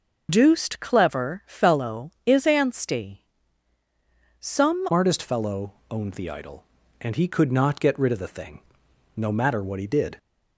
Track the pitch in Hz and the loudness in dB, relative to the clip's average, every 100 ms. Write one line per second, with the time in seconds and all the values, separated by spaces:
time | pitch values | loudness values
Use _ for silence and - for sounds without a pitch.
0 | _ _ - 185 294 320 - - - 233 | _ _ 0 6 6 4 -2 -10 0 4
1 | 170 131 127 185 _ - 190 151 120 110 | 4 2 -6 -8 _ 2 4 4 0 -8
2 | 139 _ - 269 311 294 269 - - 127 | -12 _ 2 4 4 2 0 -4 -6 -6
3 | 98 95 _ _ _ _ _ _ _ _ | -6 -16 _ _ _ _ _ _ _ _
4 | _ _ _ _ - - 285 349 381 170 | _ _ _ _ -6 0 2 0 0 2
5 | 185 165 - 120 107 98 101 _ _ 113 | 2 0 -2 -4 -2 -4 -8 _ _ -6
6 | 104 92 85 71 73 69 _ _ _ _ | -6 -6 -8 -8 -12 -18 _ _ _ _
7 | 117 107 175 - 147 127 139 143 147 135 | -6 -2 -2 0 2 2 0 2 0 2
8 | 131 110 90 - 76 76 _ _ _ _ | -2 -2 -6 -10 -14 -18 _ _ _ _
9 | _ - 110 107 135 113 98 98 101 143 | _ -6 -2 0 0 0 -4 -6 -2 -2
10 | 95 - _ _ _ | -2 -8 _ _ _